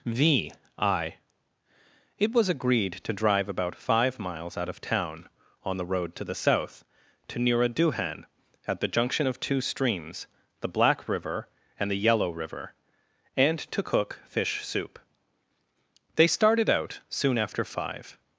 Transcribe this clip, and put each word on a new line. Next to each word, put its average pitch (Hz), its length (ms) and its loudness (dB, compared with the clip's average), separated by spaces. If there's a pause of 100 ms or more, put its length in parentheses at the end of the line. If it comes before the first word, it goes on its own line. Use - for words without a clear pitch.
V 117 460 2 (280)
I 87 380 0 (1000)
It 220 140 0
was 226 180 2
agreed 123 440 2 (100)
to - 100 -2
drive 101 340 2
about 90 280 -2
five 120 420 0
miles 87 400 -6
out 90 120 -2
of - 120 -10
town 85 480 -2 (340)
on 95 140 -2
the 90 80 -2
road 90 300 -2
to - 80 -8
the 92 100 -4
south, 92 500 -2 (440)
to - 100 -8
near 120 240 2
a 120 80 2
duhan 120 560 -2 (420)
at 98 120 -2
the 101 80 0
junction 127 400 0
of 127 140 -2
two 135 200 -2
streams 92 680 -4 (360)
the 95 80 -4
Black 120 360 2
River 90 420 -4 (300)
and 101 120 -2
the 101 80 0
Yellow 104 320 4
River 80 420 -8 (640)
and 156 240 2
to - 220 -4
cook - 440 -2
fish - 400 -4
soup. - 320 -4 (1160)
They 165 120 6
started 220 420 2
out 82 300 0 (100)
soon 131 280 0
after 110 260 -2
five. 87 540 -8 (220)